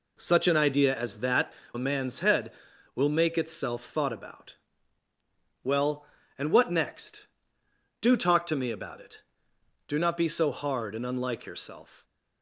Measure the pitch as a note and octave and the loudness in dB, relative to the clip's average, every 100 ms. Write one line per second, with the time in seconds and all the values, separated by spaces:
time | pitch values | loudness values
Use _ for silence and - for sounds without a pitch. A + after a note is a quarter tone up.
0 | _ - - E3+ F3+ D#3 D3 C#3 C#3 B2 | _ -6 2 4 4 4 2 4 2 0
1 | A#2+ A2+ B2 B2+ - - - A#2+ C3 C#3+ | -4 -4 0 0 -2 -10 -12 -6 -4 -2
2 | C3 B2 G3 D#3 A2 - - - _ - | -2 0 2 0 -2 -16 -20 -20 _ 0
3 | C#3+ D3+ E3 E3 D3+ - B2+ A#2+ - D#3 | 0 2 2 0 0 0 0 -4 -4 -2
4 | C#3 G#2+ - - - - _ _ _ _ | -2 -4 -10 -16 -20 -20 _ _ _ _
5 | _ _ _ _ _ _ B2+ C#3 D3 D3 | _ _ _ _ _ _ 0 2 2 -2
6 | - _ _ - D3+ G#3 A#3+ E3+ C#3+ - | -10 _ _ -6 2 4 4 0 -2 -4
7 | - - - _ _ _ _ _ _ _ | -8 -8 -20 _ _ _ _ _ _ _
8 | A#3 B3+ F3+ E3+ - D3 B2 G#2 F#2 D2+ | 2 4 4 2 2 -2 -2 -4 -10 -14
9 | - - _ _ _ _ _ _ - D3 | -18 -20 _ _ _ _ _ _ -4 0
10 | E3+ E3 E3 - D#3 A#2+ C#3+ C3 A2 A2 | 0 0 0 2 0 0 -2 -2 -4 -4
11 | B2 B2+ B2+ A#2+ - F2 - E2 D#2+ - | -4 -2 -2 -4 -8 -10 -10 -12 -20 -20
12 | _ _ _ _ | _ _ _ _